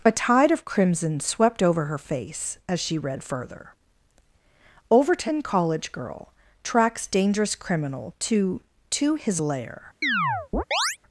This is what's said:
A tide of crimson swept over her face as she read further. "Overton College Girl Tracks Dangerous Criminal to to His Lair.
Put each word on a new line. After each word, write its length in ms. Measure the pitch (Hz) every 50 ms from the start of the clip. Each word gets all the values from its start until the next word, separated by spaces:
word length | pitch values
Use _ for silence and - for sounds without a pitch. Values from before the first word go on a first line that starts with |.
| -
A 80 | 226
tide 380 | 220 - - - 240 254 285 311
of 160 | 330 - -
crimson 540 | - - 208 190 185 170 - 170 156 156 139
swept 420 | - - - - 220 233 233 -
over 240 | 190 175 170 165 151
her 140 | 143 156 139
face 580 | - - 160 131 104 - 151 - - - - _ _
as 120 | - 180 165
she 180 | - - 165
read 260 | 156 135 139 135 - -
further. 520 | - 139 127 120 - - - - - - _ _ _ _ _ _ _ _ _ _ _ _ _ _ _ _ _ _ - _ - _ _
"Overton 540 | 226 247 285 302 359 - - 330 302 302 277
College 480 | - - 185 170 160 160 160 - -
Girl 380 | - - 123 - - - - _ _ _ _ _ _ _ _
Tracks 420 | - - 233 226 226 226 - -
Dangerous 480 | - - 190 190 202 202 208 214 202 -
Criminal 640 | - - - 180 160 147 139 135 127 117 - - _
to 400 | - - 233 208 196 185 185 - _ _ _ _ _ _
to 240 | - - 285 294 311
His 260 | 294 - 220 190 160
Lair. 440 | 156 147 143 131 113 - - - - - _ _ - - - 1077 1077 960 855 719 622 - - - 466 _ 311 392 494 - - _ _ _